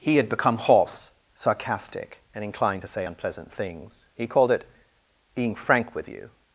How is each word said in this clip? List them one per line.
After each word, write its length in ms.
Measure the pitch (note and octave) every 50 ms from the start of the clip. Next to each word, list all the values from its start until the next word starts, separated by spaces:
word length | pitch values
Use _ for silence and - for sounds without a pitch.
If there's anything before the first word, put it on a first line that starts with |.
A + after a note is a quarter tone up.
He 140 | - D3+ D#3
had 140 | C#3+ A#2 -
become 280 | A#2 - - D3 A#2
hoarse, 540 | G#2+ - - B2+ G2+ F2 - - - - - _ _ _ _ _
sarcastic, 880 | - - - G#2+ - - B2+ A2 G2 - - - - G#2+ - - _ _ _ _
and 100 | G#2+ G#2
inclined 380 | G#2 G2+ - A#2+ G#2 G2 F#2+
to 60 | G2
say 180 | G2 - G#2+
unpleasant 480 | F#2 F2+ F2 - - F#2+ E2+ - D2+ C#2
things. 580 | - - G#2 F#2 E2+ D#2+ F#2 G2+ - - - _ _
He 120 | - A#2
called 240 | A2+ - C#3+ B2+ A#2+
it 160 | A#2+ - - - _ _ _ _ _ _ _ _ _ _ _ _ _
being 200 | B2+ B2 A#2 G2+
frank 400 | - - - C3+ A#2+ A#2 - -
with 120 | - D#2
you. 240 | - - G2 - A2 _ _ _ _